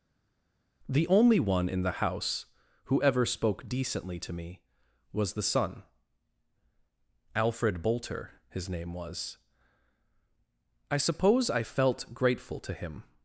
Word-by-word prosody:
The 150 +5 +3
only 215 +3 +7
one 95 - +2
in 95 0 -2
the 90 -2 -2
house - - -1 0.4
who 135 +2 +2
ever 130 -3 +5
spoke 110 -3 -1
decently 125 -9 -3
to - - -7
me 85 +2 -10 0.5
was 105 -3 -1
the 105 - -4
son 105 - 0 1.5
Alfred 110 -5 +1
Bolter, 115 +4 -3 0.2
his 95 0 -6
name 85 -1 -6
was. 85 -1 -7 1.5
I 145 - +2
suppose 195 - +4
I 115 - +1
felt 120 +1 0
grateful 125 0 0
to - - -7
him. - - -10
115 Hz, 120 wpm, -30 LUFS, 90-135 Hz, 1.5 s, only